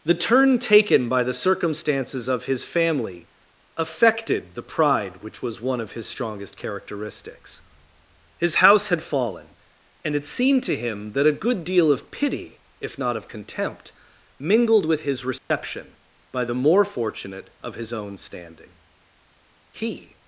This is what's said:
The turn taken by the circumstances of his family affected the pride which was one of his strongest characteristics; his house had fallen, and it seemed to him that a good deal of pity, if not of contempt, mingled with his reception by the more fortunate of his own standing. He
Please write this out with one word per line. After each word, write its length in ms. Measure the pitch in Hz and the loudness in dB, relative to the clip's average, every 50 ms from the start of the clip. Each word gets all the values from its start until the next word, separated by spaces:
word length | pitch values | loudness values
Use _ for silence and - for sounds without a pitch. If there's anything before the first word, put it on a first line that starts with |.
| _ | _
The 120 | 147 170 | 0 0
turn 420 | - - - 226 262 269 269 262 | 0 2 4 4 4 6 4 4
taken 500 | 233 - - 208 214 214 - 151 131 123 117 | 2 4 6 6 6 6 6 2 2 2 2
by 120 | 127 127 | 0 0
the 120 | 123 123 127 | 0 0 -2
circumstances 920 | - - 185 185 185 - 165 151 - - 156 139 139 127 - - 127 110 | 0 0 0 0 2 0 -2 0 0 0 0 0 -2 -2 -4 -4 -4 -2
of 180 | 123 131 117 - | -2 -2 -2 0
his 180 | - 135 123 - | -2 -2 -2 -2
family 640 | - - 170 165 165 160 139 113 101 90 87 85 _ _ _ _ _ _ _ _ _ _ | -2 0 0 0 2 0 -2 -2 -4 -8 -12 -18 _ _ _ _ _ _ _ _ _ _
affected 760 | - 160 - - - 233 226 226 - - - 127 101 - 90 87 | -6 -4 -4 2 4 4 4 4 2 -2 -2 -2 -2 -2 -8 -12
the 80 | 120 - | -14 -12
pride 580 | - - - 156 147 135 117 104 95 90 - | -6 0 2 2 4 4 0 0 -4 -10 -12
which 220 | - 110 - - - | -14 -12 -10 -6 -6
was 180 | 120 110 92 | -6 -6 -4
one 180 | 110 131 127 120 | -4 -4 -2 -2
of 120 | 113 98 | -4 -6
his 180 | - 120 110 - | -6 -4 -4 -4
strongest 480 | - - 123 110 107 101 101 - - | -2 -2 -4 -6 -6 -8 -10 -10 -10
characteristics; 1040 | - - 113 104 101 - - 107 101 107 104 - - - - 82 - - - - - - _ - _ _ _ _ _ _ _ _ _ _ _ _ | -8 -8 -8 -8 -8 -8 -10 -8 -8 -8 -6 -6 -8 -10 -10 -16 -14 -10 -10 -10 -10 -10 _ -20 _ _ _ _ _ _ _ _ _ _ _ _
his 200 | _ 170 170 - | _ 0 2 2
house 320 | - 180 196 214 202 - | 6 6 6 6 6 4
had 160 | - 185 160 - | 2 0 -2 -2
fallen, 420 | - 156 135 123 110 90 82 76 - - _ _ _ _ _ _ _ _ _ - | -2 -2 -2 0 -2 -4 -8 -16 -20 -20 _ _ _ _ _ _ _ _ _ -6
and 120 | 156 147 | -4 -4
it 100 | 147 143 | 0 2
seemed 380 | - - - 247 269 277 254 - | 4 4 4 4 4 4 4 2
to 120 | 185 156 | 0 -2
him 360 | 110 120 120 107 104 104 107 | -2 -2 -4 -4 -4 -8 -4
that 160 | 104 135 143 | 0 4 4
a 120 | 151 147 127 | 4 2 2
good 240 | - 240 254 185 160 | 0 0 0 0 -2
deal 280 | 170 185 180 165 151 | 2 2 4 6 6
of 180 | 139 123 - - | 4 2 0 -14
pity, 520 | - - 285 277 165 110 92 80 - _ _ _ _ _ | -4 -2 -2 -2 -2 -4 -8 -12 -16 _ _ _ _ _
if 180 | 139 127 - | -10 -10 -6
not 180 | - 131 123 117 | -4 -2 -2 -2
of 140 | 110 - | -2 -6
contempt, 640 | - - 107 104 - - - 202 139 101 - - - _ _ - _ _ _ _ _ _ _ | -8 -12 -10 -8 -6 -4 -4 -4 -4 -6 -8 -14 -14 _ _ -20 _ _ _ _ _ _ _
mingled 460 | 135 165 202 240 240 220 226 214 170 | 0 2 4 4 4 4 4 4 4
with 180 | 156 160 156 | 2 -2 0
his 220 | - 143 135 123 - | 0 -4 -4 -2 -2
reception 720 | 127 120 - _ _ 156 143 - - - 104 78 76 - _ _ _ _ _ _ _ | -4 -4 -4 _ _ -2 -2 -2 -8 -10 -10 -12 -14 -20 _ _ _ _ _ _ _
by 140 | - 127 123 | -6 -4 -4
the 100 | 117 120 | -2 -2
more 300 | 127 127 151 175 202 196 | 2 4 4 4 4 4
fortunate 680 | 196 - 131 117 107 - - - 98 95 95 - - _ _ | 2 0 -4 -4 -2 -4 -6 -10 -8 -10 -12 -14 -16 _ _
of 140 | - 123 101 | -12 -10 -8
his 180 | 113 117 107 | -8 -6 -6
own 240 | 117 110 104 101 101 | -6 -6 -6 -8 -8
standing. 540 | 92 - - - 90 87 82 82 80 82 - - _ _ _ _ _ _ _ _ _ _ _ _ _ _ _ _ _ _ _ | -8 -8 -8 -10 -12 -14 -16 -18 -20 -20 -20 -20 _ _ _ _ _ _ _ _ _ _ _ _ _ _ _ _ _ _ _
He 420 | - - 220 233 165 107 - - _ _ _ | -10 -6 -6 -6 -6 -8 -14 -20 _ _ _